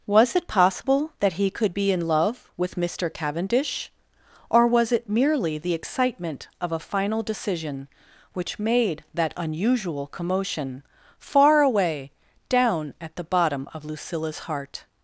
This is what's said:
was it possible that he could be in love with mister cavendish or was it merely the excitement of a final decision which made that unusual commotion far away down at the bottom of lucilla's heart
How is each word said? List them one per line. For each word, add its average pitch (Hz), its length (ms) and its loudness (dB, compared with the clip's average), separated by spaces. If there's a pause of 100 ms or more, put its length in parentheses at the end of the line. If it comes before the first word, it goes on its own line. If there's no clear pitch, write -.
was 214 280 6
it 349 120 0
possible 269 720 2
that 190 140 2
he 196 180 0
could 190 240 -2
be 196 180 0
in 170 160 0
love 165 480 0
with 180 220 -2
mister 175 320 -2
cavendish 175 800 -2 (560)
or 233 180 6
was 233 280 2
it - 160 -2
merely 226 480 2
the 170 160 -2
excitement 170 720 -4 (140)
of 165 100 -4
a 160 80 -2
final 208 420 -2
decision 160 680 -4 (420)
which - 260 -6
made 214 460 0 (100)
that 160 220 0
unusual 170 680 -2
commotion 170 800 -4 (340)
far 294 420 4
away 180 520 0 (360)
down 190 540 0
at 160 160 -10
the 170 60 -8
bottom 151 500 0
of 147 100 -10
lucilla's 156 640 -6
heart 143 380 -8 (180)